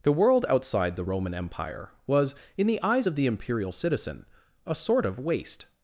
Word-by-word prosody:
The 145 - +5
world 245 - +5
outside 110 -9 +2
the 90 - -5
Roman 95 0 -3
Empire 90 -1 -8 0.2
was, 140 0 +3 0.2
in 195 +2 +3
the 225 -2 +1
eyes 230 +2 +3
of 175 - +1
the 140 -2 +2
Imperial 110 -4 -2
citizen, 90 - -2 0.4
a - - -2
sort - - +2
of - - -3
waste. - - -3
130 Hz, 185 wpm, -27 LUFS, -, 0.4 s, The